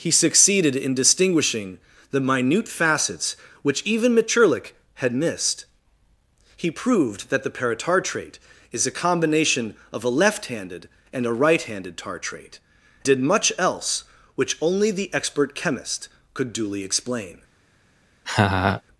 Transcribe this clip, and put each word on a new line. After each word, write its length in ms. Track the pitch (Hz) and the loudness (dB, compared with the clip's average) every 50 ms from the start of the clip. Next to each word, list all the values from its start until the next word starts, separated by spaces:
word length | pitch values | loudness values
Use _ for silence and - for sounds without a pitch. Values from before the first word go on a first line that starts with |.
He 80 | - 170 | 0 2
succeeded 640 | 151 - - 156 - - - - 202 196 170 147 127 | 2 4 4 4 6 6 6 6 4 4 2 2 0
in 200 | 135 139 135 131 | 0 -2 -2 0
distinguishing 800 | 127 127 - - - 185 190 180 151 127 - - 113 101 92 90 - _ _ _ - - _ | 2 4 4 4 4 2 2 4 2 2 0 -2 -4 -8 -8 -14 -16 _ _ _ -20 -14 _
the 100 | - 139 | -2 0
minute 480 | 135 131 131 131 127 127 156 214 220 | 2 2 2 2 2 2 2 2 0
facets 680 | - - - 170 160 156 143 - - 90 80 - - - - - - - - | -4 -2 0 2 2 2 2 0 -4 -4 -6 -6 -8 -8 -10 -18 -20 -20 -2
which 220 | - 143 139 - - | -2 -2 -2 0 -2
even 300 | 202 220 220 220 254 233 | -2 0 2 2 4 4
Mitscherlich 580 | 226 220 220 - 151 233 180 127 98 - - - _ _ _ _ | 4 2 2 4 4 6 6 4 0 -4 -12 -20 _ _ _ _
had 180 | - 135 123 117 | -4 -2 -2 0
missed; 520 | 131 160 160 98 - - - - - - _ _ _ _ _ _ _ _ _ _ _ _ _ _ _ _ _ _ | 0 0 -2 -2 -2 -4 -4 -4 -4 -10 _ _ _ _ _ _ _ _ _ _ _ _ _ _ _ _ _ _
he 140 | - - 170 | -6 -6 -6
proved 580 | - - - 247 254 196 143 113 101 98 - - | -6 -2 0 2 2 2 2 0 -2 -8 -4 -2
that 140 | 139 131 - | -4 -2 -2
the 80 | 139 | -4
paratartrate 880 | - - 127 120 113 - - 165 180 190 - - - 107 87 - - - _ - - - _ _ | -6 -4 -2 -2 -2 -2 0 0 2 2 0 -2 -6 -6 -10 -10 -18 -20 _ -20 -20 -20 _ _
is 160 | - 113 - | -4 -2 -2
a 40 | 131 | -2
combination 840 | - - - 175 180 170 160 156 151 156 156 - - 135 117 107 85 - - _ - | -2 -2 0 0 2 2 2 2 2 2 2 2 0 0 -2 -6 -10 -14 -20 _ -10
of 100 | 123 110 | -4 -4
a 60 | 123 | -2
left 380 | 120 143 190 214 202 - - | 2 4 2 2 2 0 -10
handed 420 | - 123 107 95 90 90 85 85 - _ _ _ _ - | -10 -10 -10 -10 -12 -14 -14 -16 -20 _ _ _ _ -8
and 140 | 135 120 | -4 -4
a 60 | 117 117 | -4 0
right 280 | 113 143 160 170 156 | 2 2 2 2 2
handed 360 | - - 107 98 90 92 85 | 0 -8 -10 -12 -12 -12 -14
tartrate, 600 | - - 104 92 82 - - - 78 - - - - _ _ _ _ _ _ _ _ _ | -12 -12 -10 -10 -10 -10 -12 -12 -12 -18 -20 -20 -20 _ _ _ _ _ _ _ _ _
did 140 | 139 139 127 | 0 2 2
much 320 | 127 147 196 214 - - - | 4 2 2 2 2 0 0
else 480 | - 180 170 110 87 - - - - - _ _ _ _ _ _ | 0 -2 -2 -2 -2 -6 -6 -6 -6 -8 _ _ _ _ _ _
which 240 | - 135 - - - | -4 -2 -2 -2 -2
only 280 | 151 165 185 196 208 220 | 0 0 2 2 0 0
the 240 | 196 185 196 - - | 0 -4 -6 -2 -4
expert 400 | 143 - - - 147 143 131 - | -4 -4 -2 0 -2 -2 -2 -2
chemist 540 | - - 175 131 98 - - - - - - _ _ _ _ _ | -4 -2 -2 -2 -2 -6 -8 -10 -10 -10 -18 _ _ _ _ _
could 180 | - 135 120 | -6 -6 -6
duly 320 | 101 117 110 101 101 101 98 | -4 -6 -6 -4 -6 -8 -6
explain. 540 | 95 - - - 123 123 117 101 87 82 87 _ _ _ _ _ _ _ _ _ _ _ _ _ _ _ _ _ - - - 104 95 92 92 92 101 95 - _ _ _ | -4 -4 -4 -4 -4 -8 -6 -8 -12 -16 -20 _ _ _ _ _ _ _ _ _ _ _ _ _ _ _ _ _ -4 2 2 2 2 2 2 2 2 0 -2 _ _ _